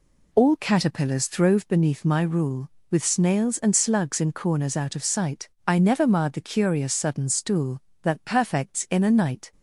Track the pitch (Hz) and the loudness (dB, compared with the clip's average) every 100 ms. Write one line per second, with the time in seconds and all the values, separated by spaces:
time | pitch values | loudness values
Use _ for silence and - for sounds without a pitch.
0 | _ _ _ - 262 311 - 202 160 - | _ _ _ 2 2 2 0 0 0 -2
1 | 135 135 - - 180 202 - 175 160 139 | -2 -2 -4 0 2 2 2 0 2 0
2 | 156 151 170 170 147 131 139 - _ 170 | 0 0 0 -2 -2 -4 -10 -18 _ -2
3 | - - 180 202 233 233 220 190 - 220 | 0 0 2 2 0 0 0 0 0 0
4 | 165 - 156 - 175 156 143 156 139 151 | -2 -2 -2 -2 -2 -2 -2 -4 -4 -6
5 | - - 165 143 - _ - 175 190 269 | -4 -2 -4 -6 -14 _ 0 2 4 4
6 | 294 185 156 151 - 214 202 160 135 - | 2 2 0 -4 -4 -2 0 0 -2 -2
7 | 160 143 135 - - 190 131 131 _ _ | -4 -4 -4 -4 -2 -2 -2 -6 _ _
8 | 170 156 - 240 240 156 190 - - 185 | -4 -4 -2 -2 0 -2 -4 -8 -2 0
9 | 196 226 156 127 - _ | 2 2 2 -4 -12 _